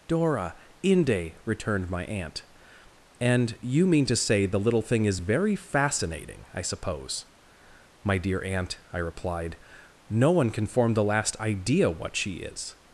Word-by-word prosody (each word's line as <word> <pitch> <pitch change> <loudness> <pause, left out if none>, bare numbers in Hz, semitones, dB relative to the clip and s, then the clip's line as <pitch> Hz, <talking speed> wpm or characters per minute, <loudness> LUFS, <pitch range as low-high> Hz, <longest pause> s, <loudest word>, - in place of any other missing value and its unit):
'Dora, 155 - 0 0.3
inde!' 125 - +3
returned 105 -4 -2
my 90 -1 -5
aunt. 95 -9 -7 0.7
'And 120 -2 +2
you 140 +9 +3
mean 155 -7 +5
to 125 -1 +2
say 105 -3 +4
the 100 +1 0
little 115 +2 +3
thing 110 0 +1
is 100 -3 +1
very 195 - +1
fascinating, 145 - -2
I - - -6
suppose?' 65 -1 -5 0.8
'My 100 -2 +2
dear 95 +1 -2
aunt,' 95 -1 -4
I - - -4
replied, 85 0 -5 0.5
'no 125 +10 +4
one 125 -11 +4
can 110 0 -3
form 115 +2 +2
the 110 -1 +3
last 105 +1 +1
idea 110 - +2
what - - -8
she - - -1
is! - - -9
110 Hz, 155 wpm, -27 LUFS, 95-130 Hz, 0.8 s, mean